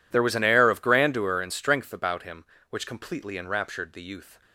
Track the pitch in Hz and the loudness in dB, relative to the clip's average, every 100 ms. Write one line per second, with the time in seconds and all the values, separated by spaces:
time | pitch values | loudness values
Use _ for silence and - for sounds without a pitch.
0 | _ 123 120 117 107 117 120 98 120 123 | _ 2 2 2 4 6 6 4 2 4
1 | 147 123 98 92 92 - - 143 - 101 | 4 2 0 -2 -4 -6 0 -2 -2 -6
2 | 92 87 90 82 _ _ _ 107 - 120 | -4 -4 -10 -16 _ _ _ -10 -10 -12
3 | - 170 101 95 90 104 95 - 87 92 | -10 -10 -8 -10 -4 -4 -4 -8 -10 -12
4 | 87 95 - - _ | -12 -12 -14 -20 _